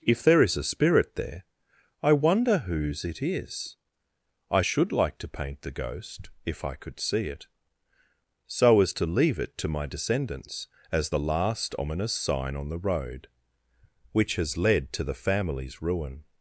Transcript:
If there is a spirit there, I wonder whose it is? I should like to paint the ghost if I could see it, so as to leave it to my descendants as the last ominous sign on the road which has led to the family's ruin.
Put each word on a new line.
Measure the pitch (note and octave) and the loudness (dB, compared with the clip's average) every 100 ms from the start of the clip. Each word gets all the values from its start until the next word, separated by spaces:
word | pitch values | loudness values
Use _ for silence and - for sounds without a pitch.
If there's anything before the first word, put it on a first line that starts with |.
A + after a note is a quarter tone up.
If | - A#2 | 2 4
there | D#3 E3 | 6 8
is | A2 - | 6 2
a | |
spirit | - - D#3+ D3 - | -4 2 4 6 4
there, | - - D#2 _ _ _ _ _ _ | -4 -6 -8 _ _ _ _ _ _
I | D3+ | 2
wonder | D3 D#3 G3+ B3 G3 | 4 4 4 2 0
whose | F2+ D#2+ D2+ C#2+ | 0 -2 -2 -4
it | F2 D#2+ | -6 -4
is? | D3+ F3+ - - - - _ _ _ _ _ _ _ | -4 -4 -8 -12 -14 -16 _ _ _ _ _ _ _
I | F#2 | 2
should | F#2 - F#3+ | 2 2 2
like | - E2 - | 2 0 -2
to | - | -12
paint | - C#2 C#2 | -6 -8 -6
the | C#2+ | -10
ghost | C#2 B1 B1+ - - - - - | -6 -6 -8 -12 -16 -16 -8 -8
if | D#2 | -6
I | C#2+ | -8
could | C2 - - | -8 -12 -10
see | - A2 F2 | -4 -2 -4
it, | C#2+ - _ _ _ _ _ _ _ _ _ _ | -8 -16 _ _ _ _ _ _ _ _ _ _
so | - B2 A2 | 4 6 8
as | F#2+ | 6
to | - E2 | 0 -2
leave | F#2 D#3+ F2 | 2 0 0
it | B1 - | -6 -6
to | E2+ | -4
my | D2+ D2 | -4 -6
descendants | D2 - B2 C3+ C2+ - - - _ _ | -8 -4 -2 -2 -8 -12 -14 -14 _ _
as | E2 D2 | -2 0
the | D2+ | -2
last | D2 D#2 G2 A2+ - - | 0 0 -2 -4 -8 -6
ominous | D2 E2 A2 | -4 -4 -4
sign | - - C#2 C2 | -4 -2 -2 -2
on | C#2 C#2+ | -6 -6
the | E2+ | -4
road | G2 E2+ B1+ B1+ - _ _ _ _ _ _ _ _ | -2 -2 -4 -12 -16 _ _ _ _ _ _ _ _
which | A2 G#2+ - | 0 0 0
has | D#2+ E2 | -2 0
led | G2+ F#2 C2+ | 2 2 0
to | - | -6
the | C#2+ | -6
family's | C2+ - G2 F2+ C2+ C2+ - | -4 -2 0 -2 -4 -8 -6
ruin. | E2 F2 C#2+ C2+ - _ | -4 -2 -4 -10 -18 _